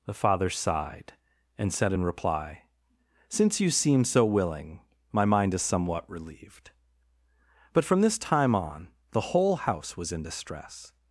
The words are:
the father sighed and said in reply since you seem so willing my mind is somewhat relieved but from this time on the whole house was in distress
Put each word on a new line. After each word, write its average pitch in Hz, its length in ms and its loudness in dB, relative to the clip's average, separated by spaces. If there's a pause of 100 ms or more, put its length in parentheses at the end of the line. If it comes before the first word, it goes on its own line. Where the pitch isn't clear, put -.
the 104 80 -8
father 95 360 2
sighed - 640 -4 (440)
and 101 160 -2
said 98 200 0
in 92 120 0
reply 80 600 -4 (640)
since - 320 0
you 185 100 2
seem 135 360 4
so 123 180 4
willing 87 640 -2 (260)
my 104 140 2
mind 101 280 4
is 90 80 -2
somewhat 87 480 -2
relieved 82 640 -16 (1000)
but 165 100 4
from 185 180 2
this 220 160 2
time 139 380 2
on 80 360 -6 (200)
the - 240 -2
whole 185 220 4
house - 400 -4
was 85 140 -6
in 80 120 -6
distress - 720 -14 (180)